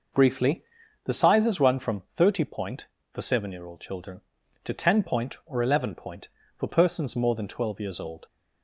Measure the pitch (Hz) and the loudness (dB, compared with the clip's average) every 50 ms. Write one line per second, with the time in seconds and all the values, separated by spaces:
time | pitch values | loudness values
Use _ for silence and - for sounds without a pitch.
0 | _ _ _ 135 135 131 - - 123 135 175 - _ _ _ _ - _ _ _ | _ _ _ 4 4 4 4 2 0 0 0 -2 _ _ _ _ -20 _ _ _
1 | _ - 123 - - 170 202 220 214 233 196 - 139 127 131 131 - - 104 101 | _ -2 2 4 6 6 6 4 4 2 2 4 4 4 4 2 -2 -4 -4 -4
2 | - _ _ - 170 202 196 - 143 - - - 92 95 101 - - _ _ _ | -8 _ _ 2 2 4 4 2 -4 -4 -4 -8 -6 -6 -8 -10 -12 _ _ _
3 | _ _ _ 127 - - 135 113 101 98 92 90 87 87 85 87 - - 98 90 | _ _ _ -4 -2 0 0 0 -2 -4 -8 -8 -10 -12 -12 -14 -10 -8 -8 -8
4 | 90 - 92 101 _ _ _ _ _ _ _ _ _ - 117 - - 165 202 220 | -8 -10 -14 -14 _ _ _ _ _ _ _ _ _ -8 -6 0 0 2 2 2
5 | 190 - - 120 117 - - - _ - - 123 120 123 143 151 123 107 90 - | 0 0 -2 -2 -2 -4 -8 -16 _ -6 -4 -2 0 2 0 0 0 -4 -6 -8
6 | - 90 87 - - - _ _ _ _ _ _ - - - - 180 175 - - | -12 -12 -12 -12 -16 -20 _ _ _ _ _ _ -6 0 2 2 4 4 2 -2
7 | 151 127 - 120 120 120 117 110 104 95 - - 120 110 101 - 104 98 90 - | -4 -4 -2 0 0 0 0 -2 -4 -8 -4 -4 -4 -4 -4 -4 -6 -6 -6 -6
8 | 90 82 82 82 - _ _ _ _ _ _ _ | -8 -8 -10 -12 -16 _ _ _ _ _ _ _